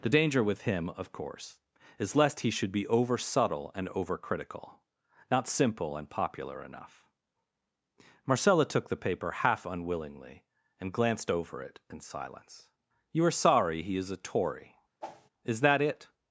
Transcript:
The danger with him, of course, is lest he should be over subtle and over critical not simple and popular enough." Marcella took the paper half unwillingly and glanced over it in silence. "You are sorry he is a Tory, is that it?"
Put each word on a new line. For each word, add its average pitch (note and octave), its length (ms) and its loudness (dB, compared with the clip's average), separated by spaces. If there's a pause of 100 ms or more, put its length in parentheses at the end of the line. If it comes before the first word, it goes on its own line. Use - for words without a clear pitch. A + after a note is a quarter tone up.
The A#2 80 -2
danger C#3 360 4
with G2+ 180 0
him, F2 300 -2
of - 220 -10
course, - 460 -12 (400)
is G#2+ 160 -4
lest C#3+ 260 6
he A#2 100 2
should G2+ 200 -2
be G2+ 160 -2
over A#2+ 300 2
subtle F2+ 580 0
and F#2+ 140 -4
over F2+ 280 -4
critical - 580 -8 (560)
not B2+ 160 0
simple G#2 480 0
and D2+ 140 -10
popular C#2 560 -6
enough." - 420 -18 (1200)
Marcella D3 400 4
took - 240 -2
the - 160 -4
paper F2+ 380 -2
half A#2 240 2
unwillingly D#2+ 760 -6 (380)
and F#2+ 100 -6
glanced A#2 380 0
over E2+ 320 -4
it C2+ 180 -14 (120)
in D#2 100 -14
silence. - 720 -14 (420)
"You D#3+ 120 2
are - 200 0
sorry F#2 380 6
he F#2+ 120 -4
is F#2+ 140 -2
a F#2+ 80 -6
Tory, C#2+ 640 -2 (640)
is A2+ 160 -2
that C#3+ 220 4
it?" - 240 -2 (240)